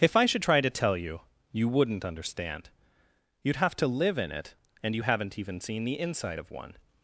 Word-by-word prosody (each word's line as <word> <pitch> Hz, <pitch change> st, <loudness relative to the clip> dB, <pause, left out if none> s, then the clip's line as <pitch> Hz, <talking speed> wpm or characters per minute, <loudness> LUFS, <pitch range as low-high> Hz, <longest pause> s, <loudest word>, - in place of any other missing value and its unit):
If 165 Hz, +4 st, +7 dB
I 230 Hz, +2 st, +9 dB
should 240 Hz, -, +3 dB
try 165 Hz, -5 st, +7 dB
to 130 Hz, -2 st, +2 dB
tell 95 Hz, -2 st, +2 dB
you, 85 Hz, -1 st, -7 dB, 0.3 s
you 115 Hz, +1 st, +1 dB
wouldn't 120 Hz, -7 st, +2 dB
understand. 85 Hz, -2 st, -6 dB, 0.7 s
You'd 145 Hz, +6 st, 0 dB
have 180 Hz, -, +4 dB
to 155 Hz, -, +2 dB
live 170 Hz, +11 st, +2 dB
in 85 Hz, -, -2 dB
it -, -, -9 dB, 0.3 s
and 110 Hz, 0 st, -1 dB
you 115 Hz, -, -2 dB
haven't 110 Hz, -3 st, 0 dB
even 95 Hz, -3 st, -7 dB
seen 110 Hz, +3 st, -4 dB
the 135 Hz, +4 st, -2 dB
inside 170 Hz, -1 st, -3 dB
of -, -, -11 dB
one. -, -, -12 dB
115 Hz, 215 wpm, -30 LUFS, 95-150 Hz, 0.7 s, I